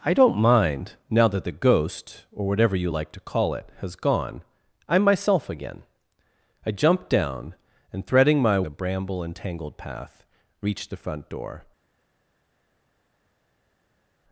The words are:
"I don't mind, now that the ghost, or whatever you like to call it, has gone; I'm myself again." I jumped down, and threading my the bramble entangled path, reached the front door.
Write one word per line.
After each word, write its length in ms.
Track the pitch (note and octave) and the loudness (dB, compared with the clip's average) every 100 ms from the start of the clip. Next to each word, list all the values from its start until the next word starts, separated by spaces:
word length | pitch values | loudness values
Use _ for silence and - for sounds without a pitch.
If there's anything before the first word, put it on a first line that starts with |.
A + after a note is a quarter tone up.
"I 120 | D3 | 0
don't 220 | F#3 B3+ G2+ | 4 4 6
mind, 580 | A#2 A#2+ F2 C#2 F#2+ - _ | 4 6 4 0 -8 -14 _
now 160 | A2 A2+ | 2 4
that 160 | F#2+ | 2
the 80 | F2 | -4
ghost, 720 | D#2 B2+ G2 D#2+ - - - _ | 0 4 4 2 -6 -18 -20 _
or 160 | - G2 | -6 -2
whatever 280 | G2+ A2+ | 2 2
you 140 | F#2 F2 | 2 -2
like 240 | D#2 D#2 | -4 -6
to 80 | - | -12
call 340 | - A2+ F#2+ | -6 -2 -2
it, 160 | C2 - - | -4 -10 -12
has 180 | F#2 F#2 | -12 -4
gone; 460 | C#3+ G#2+ B1 A1 - _ _ _ - | -2 0 -2 -10 -18 _ _ _ -2
I'm 160 | F3 | 2
myself 460 | G3+ G3 - F#3 - | 2 2 2 0 -2
again." 340 | D#2 C2 G1+ - _ _ _ _ _ _ _ | -10 -10 -12 -20 _ _ _ _ _ _ _
I 60 | - | -8
jumped 380 | G2+ D3+ F3+ - | 2 2 2 0
down, 460 | G#2+ D2+ B1+ C2+ - _ _ _ | 0 0 -6 -10 -16 _ _ _
and 160 | F#2+ - | -12 0
threading 340 | C3 C#3 D3 | 4 4 4
my 200 | A#2+ G2 | 2 2
the 80 | E2+ | -2
bramble 520 | D2 F#2 F#2+ F#2+ F#2 | -4 -4 -4 -4 -6
entangled 540 | E2+ E2+ F#2+ E2+ D2+ - | -6 -8 -8 -8 -8 -10
path, 500 | D2 A#1 B1+ _ _ _ _ _ | -12 -12 -12 _ _ _ _ _
reached 300 | G2+ G2+ - | -4 -4 -8
the 60 | F#2+ | -10
front 320 | F2+ D2+ - | -8 -8 -8
door. 380 | C#2+ G#1+ - - _ _ _ _ _ _ _ _ _ _ _ _ _ _ _ _ _ _ _ _ _ _ _ _ _ _ | -10 -8 -12 -16 _ _ _ _ _ _ _ _ _ _ _ _ _ _ _ _ _ _ _ _ _ _ _ _ _ _